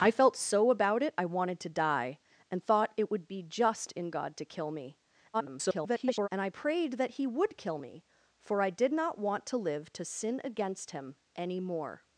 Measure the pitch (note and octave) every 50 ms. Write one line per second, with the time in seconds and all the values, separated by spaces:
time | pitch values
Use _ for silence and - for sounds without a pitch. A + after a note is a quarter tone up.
0 | G3 G#3+ A3+ - C4+ B3+ - - - - G#3+ G3+ A3 B3 B3+ G3+ G#3 G3 G#3+ A#3+
1 | C#4 - - - F#3 E3+ F3 F3+ F3+ F3+ F3+ - - F3 D#3 - D#3 D#3 D3 C3
2 | A#2+ B2+ D3 _ _ _ _ _ - _ F#3 F#3 _ - A3 G#3+ G#3+ - - -
3 | G#3+ - G#3+ G3+ D#3+ _ G3 F#3+ F3 D#3+ - G#3+ A#3+ A3 A3 - - - - -
4 | F3 F3 F3 D3+ D3 C#3 D3+ - D#3 _ - - D#3+ D3+ D#3 D#3 C3 B2 D3 _
5 | _ _ _ _ _ _ - A3 F3+ C3+ C3 C3+ - F#3+ - F#3 D3+ G3 A#3+ -
6 | - B3+ A#3+ - G3+ G3+ G3+ G3 G3 G3 - - - D4 D#4 F4 E4+ C#4 B3+ A3
7 | C4 B3+ A#3+ - C4+ C4 A3+ C#4 G4 G#4+ - - - - D#3+ D3 C#3+ A#2 - E3
8 | _ _ _ _ _ _ _ _ _ - G#3+ G3+ G3 F#3+ F3 - A#3+ C4+ D4 D#4+
9 | D#4+ E4+ - - G#3 G3+ G3+ - - - - B3 G3+ E3 D3 D3 D#3 - - -
10 | F3 - - - - A3 B3 C4 - - A3 A3 G3+ F#3+ F#3+ - - - - C#3+
11 | C3+ C3 C3+ _ _ _ _ - F3 F3+ F3+ F#3 F#3 F3+ F3 D#3+ D3+ B2 D#2+ -
12 | _ _ _